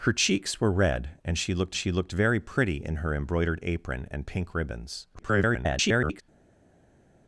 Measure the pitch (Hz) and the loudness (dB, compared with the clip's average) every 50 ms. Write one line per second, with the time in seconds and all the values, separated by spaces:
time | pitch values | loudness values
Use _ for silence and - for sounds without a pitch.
0 | - 120 117 - - - 190 196 - - - - 117 107 90 95 98 85 64 62 | 2 0 2 2 2 2 2 0 0 -6 -2 0 2 2 4 4 4 4 4 0
1 | 65 71 - - _ 80 87 - - - 92 85 92 - - - - - 87 92 | -4 -8 -12 -8 _ -4 -2 -2 0 -2 0 0 -2 -2 -2 -4 -2 0 0 0
2 | 92 - - 92 104 113 117 107 - - - - 127 101 78 71 - - 80 73 | 0 0 0 2 2 2 2 0 -2 -2 0 0 2 2 0 -4 -2 -4 -4 -2
3 | 82 80 76 73 73 - 87 85 85 85 80 - - 87 85 82 - - 65 64 | 0 -2 -2 -2 -2 0 0 2 2 0 0 -2 -2 -4 -4 -4 -4 -6 -6 -6
4 | - - - 71 71 - - 95 87 - - 85 80 67 60 57 57 60 - - | -6 -8 -8 -8 -8 -4 -4 -6 -6 -2 -4 -4 -4 -4 -6 -10 -10 -12 -14 -16
5 | - _ _ - - - 110 101 98 113 120 - 62 78 67 - - - 113 120 | -16 _ _ -12 -2 0 2 4 4 2 2 2 0 0 0 2 2 4 4 4
6 | 127 76 - - _ _ _ _ _ _ _ _ _ _ _ _ _ _ _ _ | 2 0 -2 -6 _ _ _ _ _ _ _ _ _ _ _ _ _ _ _ _
7 | _ _ _ _ _ | _ _ _ _ _